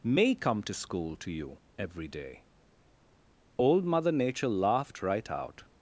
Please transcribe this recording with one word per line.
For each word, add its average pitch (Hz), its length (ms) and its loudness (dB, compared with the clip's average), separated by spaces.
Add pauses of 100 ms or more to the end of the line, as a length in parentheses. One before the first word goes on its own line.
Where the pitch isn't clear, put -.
May 196 320 4
come 107 280 0
to 98 120 -8
school 82 440 -6
to - 140 -10
you 71 280 -8 (180)
every 85 300 -8
day?" 69 380 -12 (1120)
Old 151 260 4
Mother 170 280 2
Nature 131 360 0
laughed 110 540 0
right 98 280 -2
out. 69 340 -8 (180)